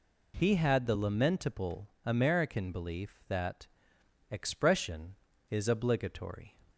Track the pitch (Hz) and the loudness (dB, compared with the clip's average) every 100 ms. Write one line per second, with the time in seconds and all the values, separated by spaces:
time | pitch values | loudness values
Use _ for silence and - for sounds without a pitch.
0 | _ _ _ - 180 190 156 135 117 104 | _ _ _ 0 2 4 4 4 2 0
1 | 104 104 139 180 - - 92 85 101 _ | 2 2 2 2 -2 -4 -4 -6 -10 _
2 | 117 120 135 175 156 - 92 87 85 85 | -2 2 4 2 0 -2 -4 -4 -6 -6
3 | 101 - _ 92 90 - - _ _ _ | -8 -12 _ -2 -2 -6 -20 _ _ _
4 | _ _ _ 104 - - 151 190 - 80 | _ _ _ -8 -8 2 2 2 -2 -8
5 | 82 - _ _ _ 107 104 113 120 117 | -10 -16 _ _ _ -2 0 0 2 0
6 | 92 - 90 - - _ _ | -2 -8 -12 -12 -16 _ _